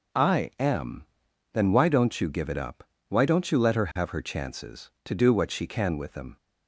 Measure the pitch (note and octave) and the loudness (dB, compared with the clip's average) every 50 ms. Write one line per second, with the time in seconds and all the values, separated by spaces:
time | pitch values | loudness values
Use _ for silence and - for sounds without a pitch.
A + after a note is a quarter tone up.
0 | _ _ _ C3+ C#3 F3 F#3 C3 - - _ - - D3+ B2+ E2 C2+ A#1+ A1+ - | _ _ _ 2 2 2 2 0 0 -4 _ -2 0 0 0 -2 -4 -6 -10 -12
1 | - _ _ _ _ _ _ _ _ _ - A2+ G2+ F#2+ F#2+ B2 D3+ F3 D3 B2+ | -16 _ _ _ _ _ _ _ _ _ -2 0 2 4 4 4 4 4 4 4
2 | B2 A#2 - - G2 D#2 C#2+ E2+ D#2 C#2+ D2 C#2 C2+ A#1+ - _ - _ _ _ | 2 2 0 -2 -4 -2 -2 -4 -6 -4 -4 -6 -6 -8 -12 _ -20 _ _ _
3 | _ _ F#2+ A2 C3+ D#3+ D#3+ F3+ F3 - - B2+ A#2 A2+ A2+ A2+ G#2 D#2+ - F2+ | _ _ 2 2 4 4 2 0 0 0 0 2 2 2 2 0 -2 -2 -2 -4
4 | F2 - - D#2 C#2 - - - C#2 B1+ A#1+ - - A#1 A1+ - - - _ _ | -6 -4 -4 -8 -8 -6 -8 -6 -8 -8 -10 -12 -14 -14 -16 -18 -20 -20 _ _
5 | _ - G#2 F2+ B2 B2 A#2+ G2+ E2+ - - - F2 D#2 - A#2+ G#2 F2+ E2 D2 | _ -8 0 4 4 4 4 4 0 -2 -4 -8 -8 -6 -4 -2 -2 -2 -2 -4
6 | C#2+ - _ C#2+ C2 B1+ - _ _ _ _ _ _ | -6 -10 _ -12 -12 -12 -16 _ _ _ _ _ _